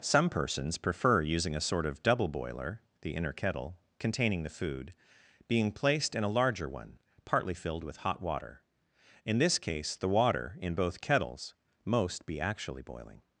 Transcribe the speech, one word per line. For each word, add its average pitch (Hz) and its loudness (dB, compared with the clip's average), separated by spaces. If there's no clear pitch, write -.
Some 160 6
persons 73 -2
prefer 98 4
using 80 0
a 80 -2
sort 85 0
of 73 -4
double 117 4
boiler, 67 -4
the 78 -4
inner 82 -2
kettle, 78 -4
containing 110 0
the 78 -4
food, 71 -6
being 113 2
placed 143 0
in 110 0
a 104 0
larger 107 2
one, 65 -10
partly 95 0
filled 85 -4
with 76 -8
hot - -2
water. 73 -4
In 110 2
this 165 4
case 76 -4
the 95 0
water 95 2
in 87 -2
both 87 0
kettles 67 0
most 107 0
be 76 -4
actually 76 -4
boiling. 57 -14